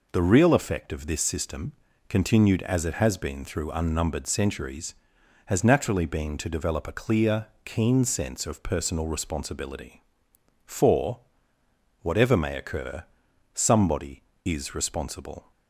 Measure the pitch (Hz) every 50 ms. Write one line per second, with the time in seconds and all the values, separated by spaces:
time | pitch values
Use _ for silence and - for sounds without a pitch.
0 | _ _ - 95 87 87 107 139 165 - 147 110 - - 80 - - - 78 69
1 | 73 78 80 80 - - - 82 - - - 69 90 143 - _ _ _ _ _
2 | _ _ - 98 87 - 117 110 107 101 95 87 - - 92 87 80 82 78 -
3 | 110 113 95 - - 71 69 69 67 - - - 76 78 78 82 85 82 80 82
4 | 85 82 71 73 71 - - - 104 104 - - 85 69 67 76 - - - _
5 | _ _ _ _ _ _ _ _ _ - 101 87 - 113 135 139 - - 104 92
6 | 85 76 - 80 76 76 76 73 - 85 80 78 76 85 80 76 - - - -
7 | - - 110 110 110 107 107 110 107 _ _ _ _ - - 123 110 117 127 131
8 | 127 123 - - 76 65 64 - - 80 73 - _ - 98 85 - - 90 80
9 | 80 80 78 - - - 80 76 - - 76 69 69 67 69 - 62 62 _ _
10 | _ _ _ _ _ _ _ _ _ _ _ _ _ - - - - 120 85 67
11 | 65 87 - - _ _ _ _ _ _ _ _ _ _ _ _ _ _ _ _
12 | _ 82 85 104 123 127 127 92 76 69 69 67 - - - 78 64 64 - 78
13 | - _ _ _ _ _ _ _ _ _ _ - - - 120 107 101 82 76 67
14 | 73 71 67 _ _ _ _ _ _ 90 82 71 67 - - 78 - - - 85
15 | 73 69 - - 69 76 73 - _ _ _ _ _